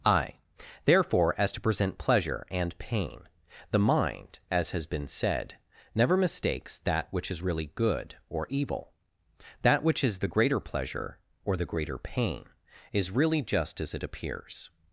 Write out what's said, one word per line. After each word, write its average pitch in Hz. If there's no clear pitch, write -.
I, 123
Therefore, 117
as 101
to -
present 101
pleasure 82
and 87
pain, 78
the 107
mind, 101
as 87
has 82
been 73
said, 71
never 127
mistakes 101
that 82
which 92
is 82
really 80
good 95
or 80
evil; 139
that 131
which 156
is 98
the 92
greater 117
pleasure, 64
or 98
the 85
greater 76
pain, 87
is 95
really 156
just 87
as 78
it 76
appears. -